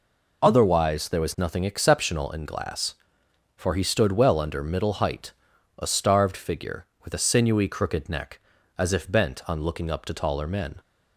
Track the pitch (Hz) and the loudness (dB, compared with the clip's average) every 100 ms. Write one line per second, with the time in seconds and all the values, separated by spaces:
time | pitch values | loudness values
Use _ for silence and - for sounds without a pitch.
0 | _ _ _ _ 104 120 104 85 80 76 | _ _ _ _ 4 6 6 4 2 -2
1 | - 85 78 - 87 92 95 - - 147 | -2 -2 -2 -2 -4 -2 -4 0 4 4
2 | - 78 69 78 76 - 50 - - - | 2 -4 -4 -8 -8 -8 -8 -6 -8 -8
3 | _ _ _ _ _ _ 95 90 90 - | _ _ _ _ _ _ -2 0 -2 2
4 | 104 95 131 80 76 71 73 92 107 101 | 2 4 2 2 -2 -4 -4 -2 -2 0
5 | 95 65 - _ _ _ _ - - - | -2 -4 -14 _ _ _ _ -10 -4 0
6 | 104 98 98 - - 82 - - - _ | 4 4 4 -2 -6 -6 -6 -12 -16 _
7 | - - - 123 117 107 98 - 95 80 | -10 -4 2 4 4 4 2 -2 -2 -2
8 | - 73 - - _ _ _ - 90 90 | -4 -6 -6 -16 _ _ _ -4 0 0
9 | - 110 82 65 - 80 80 - 82 76 | 2 0 0 -4 -6 -2 -2 -4 -4 -4
10 | - 82 78 71 76 98 76 - _ _ | -6 -4 -2 -2 -4 -4 -6 -10 _ _
11 | _ | _